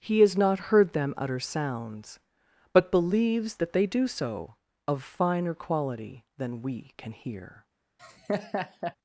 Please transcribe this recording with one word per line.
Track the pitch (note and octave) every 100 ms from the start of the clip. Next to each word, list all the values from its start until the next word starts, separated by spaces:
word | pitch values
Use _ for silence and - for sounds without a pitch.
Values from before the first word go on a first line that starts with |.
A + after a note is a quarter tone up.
He | - G#3+
has | G#3
not | F3+ G3 F#3+ -
heard | G#3+ F#3
them | D#3 C#3+
utter | - C3+ B2+
sounds, | - D#3+ D3 A#2 A2+ G#2+ - - _ _ _ _ _
but | F#3 F3+
believes | F#3 F3 G#3+ A#3 A3+ A3
that | - E3
they | F3+ G3
do | B3 B3+
so, | - B2+ G2+ - - _ _ -
of | C#3
finer | - - F3+ F3 F3 D#3+
quality | - D#3+ C#3 A#2 G#2+ G#2 _ -
than | B2+ A#2+
we | C3 B2 - -
can | A2+
hear. | A2+ C3 G2+ F#2 - _ _ _ _ - - - G3+ - G3+ F3 _ E3+ -